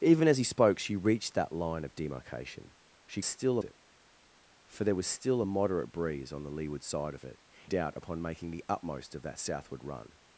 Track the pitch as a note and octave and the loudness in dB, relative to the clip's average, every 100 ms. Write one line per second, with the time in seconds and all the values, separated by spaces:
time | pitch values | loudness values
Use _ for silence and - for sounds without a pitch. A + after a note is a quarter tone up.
0 | D#3+ D#3+ D#3+ C3 A#2+ - A2 F#2+ - G#2 | 8 8 8 6 2 6 6 6 -2 0
1 | G2 A2 - - E2 E2 E2+ E2 C#2+ - | 2 2 0 -2 -2 -2 -2 -2 -6 -6
2 | D2+ C2 - B1 B1+ - G1+ - _ _ | -6 -6 -8 -10 -10 -14 -20 -20 _ _
3 | - G#2 - - C3 B2 G2 - _ _ | -10 -6 -6 0 2 2 -2 -12 _ _
4 | _ _ _ _ _ _ - - G#2 F#2 | _ _ _ _ _ _ -20 0 2 2
5 | F2+ - C3 B2 G2 G2 G2+ F2+ A#1 E2 | 0 -2 0 2 2 2 2 2 -2 -2
6 | E2 C#2+ C2 D2 D2 D2+ D2+ C#2+ - D#2 | -2 -2 -6 -8 -6 -6 -4 -6 -6 -4
7 | D2 C#2 C2 - _ - - F#2 D#2 - | -4 -8 -14 -18 _ -20 -2 0 0 -4
8 | - E2 E2+ E2 E2+ E2 - G2 E2+ C#2 | -8 -6 -4 -6 -8 -8 -4 -4 -4 -8
9 | - C#2+ C#2+ - - D2 - C2 C2 C2 | -10 -10 -10 -8 -6 -6 -6 -12 -10 -12
10 | G#1+ - _ | -14 -20 _